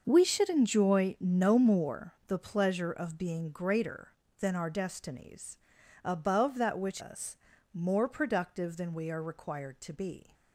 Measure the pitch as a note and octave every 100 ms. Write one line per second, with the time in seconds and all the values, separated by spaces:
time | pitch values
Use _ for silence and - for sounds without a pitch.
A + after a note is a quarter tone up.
0 | - D#4 F4+ - G4 E4 A3+ G#3+ G3 G3
1 | F#3+ - F#3 F3+ F#3 A#3+ B3 F#3+ D3 -
2 | F3 _ - F#3 - G#3 G3 F3+ E3+ -
3 | E3+ D#3+ F3+ E3 D#3+ D3 F3+ G#3+ G3 -
4 | - _ _ _ G3 F3+ E3 F3+ F#3 -
5 | - B2+ - - - - _ _ - -
6 | - F3+ F3 G3 C#4 B3+ A3+ F3+ F#3+ -
7 | - - - - _ _ _ E3+ F3 G3
8 | A#3 - D4 G3+ F3 - F3 E3 F3 E3
9 | D#3+ D#3+ D#3+ D#3+ - D3 C#3 C#3 - D#3
10 | F#3+ - - _ _